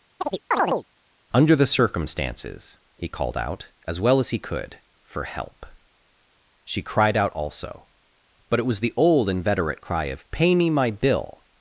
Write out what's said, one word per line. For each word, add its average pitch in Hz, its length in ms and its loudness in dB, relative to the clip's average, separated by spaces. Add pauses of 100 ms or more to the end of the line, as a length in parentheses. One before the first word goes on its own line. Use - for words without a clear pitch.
(1300)
Under 151 220 6
the 139 100 4
circumstances, 69 1120 -2 (180)
he - 100 -6
called 62 300 -6
out, 65 340 -8 (160)
as 85 140 -4
well 131 180 4
as 123 100 0
he 113 100 -2
could, - 400 -8 (220)
for - 220 -10
help; - 420 -12 (1000)
she - 160 -4
cried 107 340 2
out 101 160 0
also - 540 -8 (640)
but 120 100 2
it 117 60 -2
was 107 160 0
the 117 160 0
old 143 320 4
inveterate 92 500 0
cry 80 260 -4
of 67 240 -8
"Pay 175 260 2
me 175 140 4
my 135 200 2
bill!" 104 560 -2 (140)